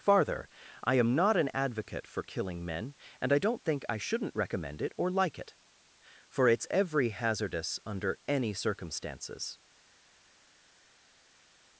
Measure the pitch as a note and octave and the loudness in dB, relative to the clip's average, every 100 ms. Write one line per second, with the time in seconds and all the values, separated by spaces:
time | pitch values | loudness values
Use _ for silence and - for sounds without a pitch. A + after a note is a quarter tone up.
0 | - G3 D3+ E2 - - - - - B2+ | 6 6 6 0 -6 -16 -20 -6 2 4
1 | A#2 C3+ G3 G#3 C#3+ - C3+ A2 - D2+ | 4 4 4 4 2 0 -2 -4 -6 -8
2 | - - - - F#2+ F2 F2 D#2+ A#2+ - | -6 -8 -6 -6 -4 -4 -4 -4 -6 -12
3 | - - C3 C#3+ G3+ A#3+ - C#3+ - G#2+ | -20 -6 0 2 2 -2 -2 -2 -2 -4
4 | - A#3 G#3 G#2+ G2+ G#2+ D2+ D2+ C#3+ - | -2 -2 -2 -2 -2 -2 -4 -6 -6 -2
5 | F3+ F#3 F#3 - - - _ _ _ _ | -2 0 0 -2 -16 -18 _ _ _ _
6 | - - - - B2+ A#2 - F3+ F#3 D3+ | -20 -20 -8 4 6 6 2 0 2 2
7 | A#2+ F#2+ A#2 G#2+ G2+ E2+ - - - G2+ | 0 0 -2 0 -2 -2 -4 -8 -6 -2
8 | G2 G2 - C#3 A#2 G2 A2+ G2 E2+ - | -2 -2 -2 0 0 -2 -2 -2 -6 -8
9 | D#2 C#2 - - - - _ - _ _ | -8 -10 -10 -10 -10 -12 _ -20 _ _
10 | _ _ _ _ _ _ _ _ _ _ | _ _ _ _ _ _ _ _ _ _
11 | _ _ _ _ _ _ _ | _ _ _ _ _ _ _